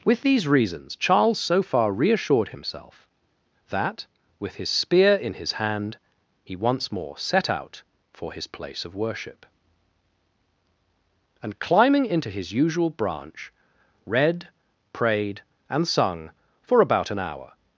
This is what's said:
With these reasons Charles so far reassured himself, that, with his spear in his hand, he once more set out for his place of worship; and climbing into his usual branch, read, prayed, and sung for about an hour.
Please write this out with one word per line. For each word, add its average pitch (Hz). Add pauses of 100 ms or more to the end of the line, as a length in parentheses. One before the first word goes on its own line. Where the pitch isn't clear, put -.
With 233
these 262
reasons 92
Charles 208
so 180
far 113
reassured 113
himself, - (640)
that, 120 (320)
with 98
his 92
spear 190
in 123
his -
hand, 107 (460)
he 92
once 120
more 78
set -
out - (300)
for 80
his 82
place -
of 90
worship; 107 (2000)
and 104
climbing 262
into 170
his 95
usual 160
branch, 82 (540)
read, 151 (460)
prayed, 104 (280)
and 151
sung 90 (300)
for 247
about 113
an 101
hour. 73 (240)